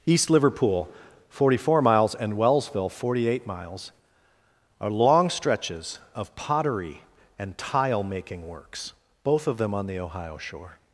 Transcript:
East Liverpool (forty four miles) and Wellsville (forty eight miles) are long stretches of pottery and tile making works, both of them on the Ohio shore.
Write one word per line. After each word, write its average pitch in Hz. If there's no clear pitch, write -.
East 165
Liverpool 127
(forty 131
four 156
miles) 110
and 107
Wellsville 110
(forty 123
eight 117
miles) 90
are 104
long 139
stretches 95
of 107
pottery 120
and 98
tile 131
making 92
works, -
both 151
of 120
them 104
on 98
the 95
Ohio 85
shore. 82